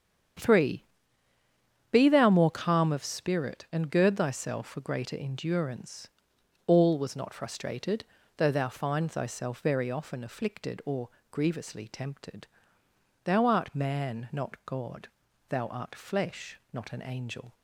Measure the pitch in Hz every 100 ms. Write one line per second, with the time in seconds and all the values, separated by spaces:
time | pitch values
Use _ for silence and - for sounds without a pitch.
0 | _ _ _ - - 208 131 - _ _
1 | _ _ _ _ _ _ _ _ _ 233
2 | 285 294 226 180 160 - - 170 160 147
3 | - - - 185 127 - - 165 156 175
4 | 190 202 151 120 - 117 - - 135 131
5 | 123 - 139 131 160 175 143 123 - -
6 | - _ _ _ _ _ - 175 170 151
7 | 139 139 - - - - 131 123 - 220
8 | - _ _ - 156 143 127 - 143 147
9 | 160 - 123 - 127 120 156 135 123 127
10 | - 131 117 - 214 - - 123 - 139
11 | 120 _ _ - 156 156 - 110 110 -
12 | 135 143 - 101 - _ _ _ _ _
13 | _ _ - 202 240 208 - 143 139 143
14 | 135 113 120 143 131 - - 131 117 -
15 | - _ _ _ _ 135 117 123 - -
16 | - 196 170 - - - _ 123 - 123
17 | 127 127 123 - 120 _